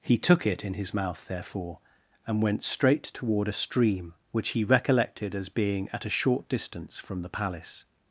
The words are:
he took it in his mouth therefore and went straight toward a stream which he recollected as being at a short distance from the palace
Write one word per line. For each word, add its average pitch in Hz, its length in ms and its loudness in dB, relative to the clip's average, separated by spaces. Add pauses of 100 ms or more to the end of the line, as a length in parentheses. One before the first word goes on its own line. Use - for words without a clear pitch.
he 120 160 2
took - 300 4
it 95 180 -2
in 95 80 -4
his 95 200 -4
mouth 95 340 -4
therefore 87 520 -8 (460)
and 107 160 0
went 107 220 2
straight - 400 4
toward 104 440 -2
a 104 60 0
stream 95 600 0 (180)
which 113 180 -2
he 113 140 0
recollected 113 720 2
as 95 140 -4
being 101 440 0
at 104 120 -6
a 107 40 -4
short - 400 0
distance - 480 -6
from 92 240 -6
the 87 80 -6
palace 90 560 -6 (240)